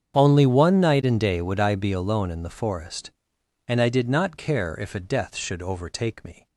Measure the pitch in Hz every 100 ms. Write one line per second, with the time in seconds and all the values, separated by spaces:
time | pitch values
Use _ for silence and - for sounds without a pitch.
0 | _ 139 143 143 135 123 160 196 175 143
1 | 131 113 104 87 87 98 104 101 101 95
2 | 92 107 92 82 85 - 113 87 80 -
3 | - _ _ _ _ _ - 120 120 127
4 | 120 143 190 156 - 143 87 - 101 104
5 | 90 131 113 - - 90 90 92 85 -
6 | 117 - 92 - _